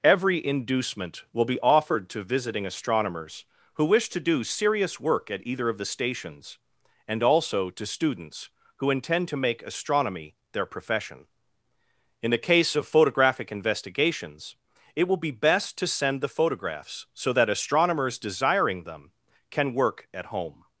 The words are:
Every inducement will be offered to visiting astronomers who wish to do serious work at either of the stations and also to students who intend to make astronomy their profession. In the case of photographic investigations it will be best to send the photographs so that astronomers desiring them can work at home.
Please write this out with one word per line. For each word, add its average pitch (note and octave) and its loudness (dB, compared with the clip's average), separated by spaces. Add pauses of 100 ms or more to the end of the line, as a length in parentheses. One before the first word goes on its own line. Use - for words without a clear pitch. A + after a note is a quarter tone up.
Every F3+ 4
inducement B2+ -4
will A2+ 2
be B2 -2
offered B2 4
to G#2+ -8
visiting G#2 -4
astronomers F#2 -2 (300)
who D3+ 2
wish G#3+ 2
to - -6
do D3+ 0
serious G#3 -2
work C3 -2
at G2 -6
either A#2+ -2
of A2 -4
the G2+ -6
stations F#2 -8 (500)
and A2 -2
also A#2 4
to G#2 -10
students G2+ -6 (280)
who C3+ -2
intend E3 0
to D3 -6
make B2 -2
astronomy G#2+ -2 (180)
their G2 0
profession. F2 -6 (960)
In A#2 2
the D3+ 2
case E3+ 2
of D3 0
photographic C3 4
investigations G#2 -4 (380)
it F3 0
will F#3 2
be D#3+ -4
best D#3 0
to F3+ -4
send C#3 -2
the C3+ -2
photographs F#2+ -4
so - -2
that A#2+ 4
astronomers D3 2
desiring A2 0
them D#2 -14 (380)
can C#3+ 0
work A#2+ 0
at F#2 -8
home. E2+ -8 (160)